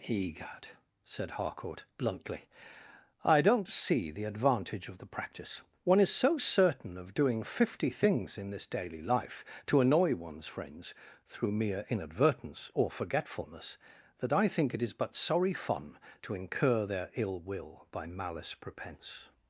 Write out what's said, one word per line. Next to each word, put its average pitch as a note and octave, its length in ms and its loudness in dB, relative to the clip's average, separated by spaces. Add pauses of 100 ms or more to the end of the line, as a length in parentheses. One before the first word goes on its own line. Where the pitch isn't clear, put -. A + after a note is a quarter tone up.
"Egad," F#2+ 600 -4 (360)
said - 260 -8
Harcourt, F2 540 -6 (120)
bluntly, G2 500 -4 (760)
"I D3+ 200 6
don't G3+ 260 4
see F#2+ 460 0
the G#2 140 -6
advantage G#2+ 640 0
of F#2 100 -14
the - 100 -14
practice. - 540 -10 (200)
One F#3 160 6
is G3+ 160 6
so D4+ 240 4
certain E3 580 2
of F#2 200 -10
doing B2 260 4
fifty - 480 0
things D#3+ 480 2
in G2+ 140 -6
this - 160 -10
daily F2 340 -6
life A2+ 420 0 (220)
to C#3+ 140 6
annoy C#3+ 340 6
one's E2 320 -8
friends, D#2+ 480 -12 (320)
through - 240 -2
mere G#2 380 0
inadvertence F2+ 840 0
or A2+ 180 2
forgetfulness, - 840 -4 (420)
that A#2+ 140 -2
I F3+ 140 4
think C#3+ 260 2
it A#2 120 0
is A2 100 -4
but - 220 -4
sorry F3+ 380 0
fun D2 440 -4 (240)
to G#2 140 -4
incur A2 500 2
their F#2+ 300 -2
ill G2 260 -2
will E2+ 500 -8
by E2 160 -6
malice F2 480 -8
prepense." - 760 -14 (200)